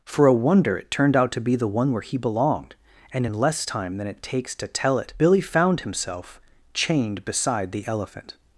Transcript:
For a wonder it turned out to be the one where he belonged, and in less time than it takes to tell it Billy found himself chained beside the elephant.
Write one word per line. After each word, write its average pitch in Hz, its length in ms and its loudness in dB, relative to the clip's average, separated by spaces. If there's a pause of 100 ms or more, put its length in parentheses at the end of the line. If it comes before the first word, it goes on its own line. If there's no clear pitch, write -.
For - 220 4
a 131 80 8
wonder 123 440 4
it - 140 -10
turned 143 240 2
out 127 180 4
to 120 80 -6
be 123 140 0
the 117 120 -2
one 117 240 0
where 110 100 -2
he - 160 -6
belonged, 113 580 -2 (380)
and 127 120 -2
in 113 100 -2
less 139 320 -2
time 95 320 -6
than 101 100 -6
it 98 160 -10
takes - 340 -6
to - 100 -8
tell 135 320 -2
it - 180 -8
Billy 180 240 4
found 175 400 2
himself - 600 -10 (320)
chained 110 520 -2
beside 104 480 -2
the 104 140 -6
elephant. 107 500 -6 (220)